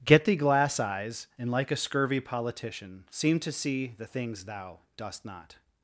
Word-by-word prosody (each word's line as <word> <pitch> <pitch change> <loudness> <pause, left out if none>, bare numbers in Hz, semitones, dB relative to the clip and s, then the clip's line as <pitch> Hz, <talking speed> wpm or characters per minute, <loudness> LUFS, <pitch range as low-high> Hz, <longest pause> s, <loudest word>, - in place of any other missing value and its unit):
Get 155 +4 +9
thee 210 - +5
glass 140 -2 +4
Eyes, 105 +3 -4
and 120 0 -4
like 130 +3 0
a 150 - +1
scurvy 135 -1 +1
Politician, 115 -6 -7
seem 160 +2 +2
to 155 - -4
see 135 -5 -3
the 115 0 -11
Things 115 -5 -7
thou 95 -5 -12 0.2
dost - - -10
not. - - -15
125 Hz, 175 wpm, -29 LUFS, 110-140 Hz, 0.2 s, Get